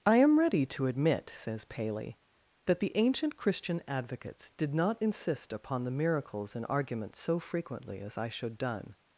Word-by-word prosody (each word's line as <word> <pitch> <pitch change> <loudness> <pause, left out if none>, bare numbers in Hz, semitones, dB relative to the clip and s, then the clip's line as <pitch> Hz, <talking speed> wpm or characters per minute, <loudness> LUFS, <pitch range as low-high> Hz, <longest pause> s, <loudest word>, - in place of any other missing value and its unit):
"I 215 +3 +9
am 300 +4 +9
ready 320 - +5
to 135 0 0
admit," 140 +4 +2
says 110 -1 -7
Paley, 110 -1 -5 0.5
"that 180 -1 +4
the 200 - -1
ancient 260 +8 +3
Christian 180 -3 0
advocates 130 -2 -6
did 150 -3 -2
not 200 +8 +2
insist 190 - -1
upon 125 +4 -4
the 125 - -3
miracles 135 -8 -1
in 115 - -4
argument 120 -7 -2
so 165 +1 0
frequently 155 - -6
as 100 +3 -10
I 115 +1 -2
should 115 -1 -6
done. 115 -5 -4
140 Hz, 170 wpm, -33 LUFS, 115-175 Hz, 0.5 s, I